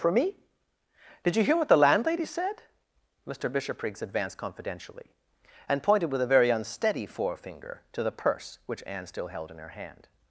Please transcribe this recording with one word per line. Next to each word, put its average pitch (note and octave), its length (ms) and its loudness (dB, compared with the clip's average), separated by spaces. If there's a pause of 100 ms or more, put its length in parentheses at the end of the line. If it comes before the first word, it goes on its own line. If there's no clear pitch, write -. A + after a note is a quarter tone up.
"For E3+ 100 4
me? C#4+ 220 2 (880)
Did F3 140 2
you A3+ 60 4
hear B3+ 120 4
what E4+ 120 0
the D#3+ 100 8
landlady A3+ 480 4
said?" F#4+ 380 -6 (640)
Mister C#3 220 -4
Bishopriggs A#2+ 520 -4
advanced G2+ 340 -4
confidentially, - 800 -10 (560)
and C#3 140 0
pointed F#3+ 280 2
with C3 120 0
a B2 100 2
very B2 160 8
unsteady A#2 560 -2
forefinger F2+ 800 -8 (100)
to - 80 -4
the A2 100 0
purse - 540 -4
which A#2 220 -8
Anne F#2+ 180 -8
still F2+ 220 -8
held E2 240 -10
in E2 80 -14
her D#2+ 180 -14
hand. F2+ 300 -14 (240)